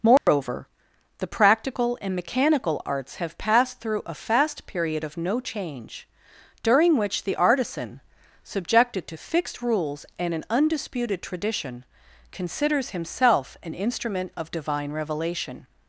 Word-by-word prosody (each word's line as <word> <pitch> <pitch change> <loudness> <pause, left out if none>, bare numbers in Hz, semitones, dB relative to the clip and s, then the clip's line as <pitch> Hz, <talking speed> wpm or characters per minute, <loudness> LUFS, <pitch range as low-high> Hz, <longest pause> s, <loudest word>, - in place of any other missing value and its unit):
Moreover, 150 - +5 0.5
the - - -3
practical 240 +4 +4
and 195 -2 -3
mechanical 245 - +1
arts 135 -2 -4
have 170 -2 -6
passed 250 +3 +3
through 215 -2 -2
a 165 - -7
fast 285 - +1
period 160 -4 -2
of 155 +2 -7
no 185 +8 -1
change, 170 - -8 0.6
during 300 +7 +6
which 205 -3 0
the 195 - -1
artisan, 255 0 +1 0.4
subjected 210 +1 +2
to 160 - -9
fixed 335 - -2
rules 175 -12 -1
and 175 -1 -2
an 160 - -4
undisputed 245 - 0
tradition, 170 - -4 0.5
considers 280 - -1
himself 175 - +2
an 165 - -8
instrument 200 -3 -3
of 165 0 -7
divine 145 -3 -3
revelation. 155 +2 -4
195 Hz, 130 wpm, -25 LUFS, 160-245 Hz, 0.6 s, during